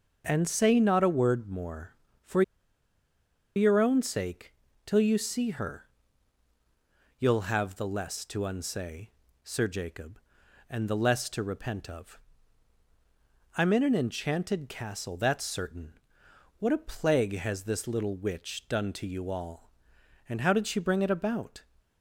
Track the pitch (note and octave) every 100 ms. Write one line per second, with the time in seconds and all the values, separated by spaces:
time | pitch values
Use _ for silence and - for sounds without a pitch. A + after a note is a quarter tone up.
0 | _ _ - D3+ E3+ - A3 A#3 G#3+ F#3
1 | F#3 D3 B2 B2 G#2+ F#2 F2 D#2+ E2 _
2 | _ _ _ F#3 F#3+ _ _ _ _ _
3 | _ _ _ _ _ G3+ G#3 G#3 A3+ C4
4 | B3 G#2+ F2+ F2+ - _ _ _ - G#3
5 | G#3+ G#3+ - - A#3+ D3 G2+ - _ _
6 | _ _ _ _ _ _ _ _ _ _
7 | _ _ B2+ A2+ G2 A2 G2+ F#2+ G#2 G2+
8 | E2+ - - G#2 G2 F#2+ F2 G2+ E2+ D#2+
9 | G#2+ _ _ _ - - A2 F2+ E2+ -
10 | D#2+ G#2+ _ _ _ - _ A#2+ G#2+ G#2+
11 | A#2+ B2 - - G2+ G2 - G2+ - E2+
12 | - - _ _ _ _ _ _ _ _
13 | _ _ _ _ _ - F3 A3 C#4+ G#3+
14 | A#2+ - - D#3+ F3+ F#3+ C3+ - A2 F#2+
15 | - F2 A#2 C#3+ - - F2+ E2+ D#2+ -
16 | _ _ - - _ _ A3+ D#4 - -
17 | D#3+ D3 G#2 G2 F#2 G2 G2 G#2+ - A2+
18 | G#2 F#2+ G2+ E2+ - - _ A2+ G2+ F#2
19 | G2+ F#2 F#2 F#2 E2+ E2 _ _ _ _
20 | _ _ - A2+ D#3+ G3+ G3+ G#3 F3 F#3+
21 | G3 F#3 G#3 A3+ A2+ - _ _ _ _